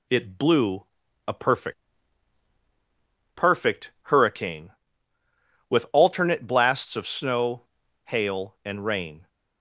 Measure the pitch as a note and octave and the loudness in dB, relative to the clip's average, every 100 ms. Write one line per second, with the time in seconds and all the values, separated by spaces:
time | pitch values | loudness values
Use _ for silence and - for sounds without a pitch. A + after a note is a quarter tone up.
0 | _ B2 A2+ F#2 C#3+ D#3+ G#2+ F#2+ _ _ | _ -2 -2 -4 2 2 2 -4 _ _
1 | _ _ - G#2+ - B2 - - _ _ | _ _ -10 -4 0 0 -2 -12 _ _
2 | _ _ _ _ _ _ _ _ _ _ | _ _ _ _ _ _ _ _ _ _
3 | _ _ _ - F3 E3+ B2 - - _ | _ _ _ 0 0 2 0 -2 -14 _
4 | - D3 A2 - G2 D#2+ F#2+ _ _ _ | 2 4 4 0 -10 -10 -16 _ _ _
5 | _ _ _ _ _ _ _ A#2+ - C#3 | _ _ _ _ _ _ _ -2 2 4
6 | F3 F#3 F3 E3 A#2+ B2 A#2+ C#3 - A#2 | 4 4 -2 -2 0 2 2 0 -6 -8
7 | F#2 - C#3 A#2+ B2 A#2+ _ _ _ _ | -8 -6 -4 -2 -2 -6 _ _ _ _
8 | - A#2+ G#2 F#2+ G2 _ G#2 G2+ G#2 G2+ | -6 -4 -2 -4 -8 _ -10 -8 -4 -4
9 | E2 D2+ _ _ _ _ | -6 -14 _ _ _ _